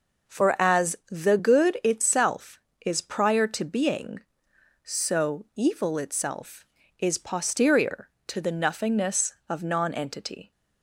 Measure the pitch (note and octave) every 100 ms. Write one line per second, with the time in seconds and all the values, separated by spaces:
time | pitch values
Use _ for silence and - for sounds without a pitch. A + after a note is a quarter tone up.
0 | _ _ _ - G3 - F#3 F3+ F3 -
1 | _ E3+ F3 G3+ F#3 C4 F4 F4+ A3+ A3
2 | - C4 G#3+ - - - _ _ - E3+
3 | - - G#3 A3 A3 - D#3+ A3+ D4 E3
4 | - - _ _ _ _ _ _ - -
5 | - E3+ D3+ D3+ - - C4 A4 F3+ D#3
6 | C#3+ - C#3+ - - - _ _ _ _
7 | F#3 E3 - F3+ - - C4 C#4 D3+ -
8 | - _ - G3 E3+ E3 D#3+ - A3 A3
9 | F#3+ G3 - _ _ E3+ E3+ E3+ E3+ -
10 | C#3+ - - - - _ _ _